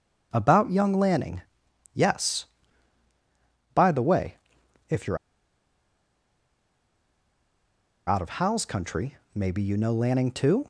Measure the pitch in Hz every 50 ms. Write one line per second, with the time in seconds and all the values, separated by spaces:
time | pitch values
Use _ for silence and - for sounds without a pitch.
0 | _ _ _ _ _ _ - 117 104 - 160 202 - - 180 196 202 202 196 190
1 | 196 196 180 135 - 95 87 90 - _ _ _ _ _ _ _ _ _ _ -
2 | 170 202 - - - - - - - _ _ _ _ _ _ _ _ _ _ _
3 | _ _ _ _ _ _ _ _ _ _ _ _ _ _ _ - 175 190 156 131
4 | 117 151 185 - - - - _ _ _ _ _ _ _ _ _ _ _ 120 107
5 | - - 92 - _ _ _ _ _ _ _ _ _ _ _ _ _ _ _ _
6 | _ _ _ _ _ _ _ _ _ _ _ _ _ _ _ _ _ _ _ _
7 | _ _ _ _ _ _ _ _ _ _ _ _ _ _ _ _ _ _ _ _
8 | _ - 101 95 87 80 - - 175 196 226 214 - - - 101 85 - - 80
9 | 107 139 - - _ _ _ 104 95 92 87 101 101 98 101 104 110 113 117 113
10 | 120 123 127 127 127 123 123 - - 135 180 262 294